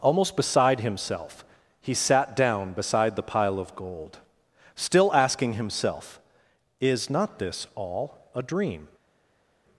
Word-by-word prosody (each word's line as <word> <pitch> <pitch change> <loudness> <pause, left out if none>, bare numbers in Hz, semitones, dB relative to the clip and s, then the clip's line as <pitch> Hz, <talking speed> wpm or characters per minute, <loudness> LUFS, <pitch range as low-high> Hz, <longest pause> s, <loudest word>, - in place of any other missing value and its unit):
Almost 190 +7 +3
beside 130 -2 +4
himself, 110 -4 -6 0.3
he 130 - -4
sat 135 +2 +3
down 110 -8 +1
beside 110 +4 +1
the - - -4
pile 100 -3 0
of 95 0 -10
gold, 90 -5 -12 0.6
still 190 +3 +4
asking 130 -2 +3
himself, 105 -2 -4 0.6
"Is 130 -1 +1
not 200 +10 -1
this 95 -4 -6
all - - -7 0.2
a 125 - -4
dream?" 125 - -4
125 Hz, 125 wpm, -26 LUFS, 100-135 Hz, 0.6 s, beside